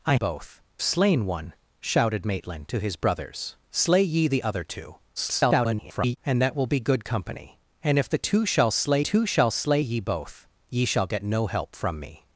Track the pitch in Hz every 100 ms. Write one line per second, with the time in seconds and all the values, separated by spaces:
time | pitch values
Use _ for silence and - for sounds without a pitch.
0 | - 131 98 78 - - _ - - 165
1 | 202 151 95 85 80 - _ _ - 147
2 | 113 104 104 95 - 80 76 113 101 92
3 | 107 90 - - - - _ - - 180
4 | 196 160 156 131 113 95 82 - 69 -
5 | _ - - - 131 139 113 107 - -
6 | 123 120 - 123 127 139 127 139 113 131
7 | - 113 92 123 - - _ _ 151 143
8 | 131 156 - 208 220 - 117 - - 143
9 | 143 214 226 - 120 - 147 147 131 117
10 | 107 85 73 - _ _ _ 123 123 131
11 | 95 104 101 110 107 98 - - 95 80
12 | 73 73 _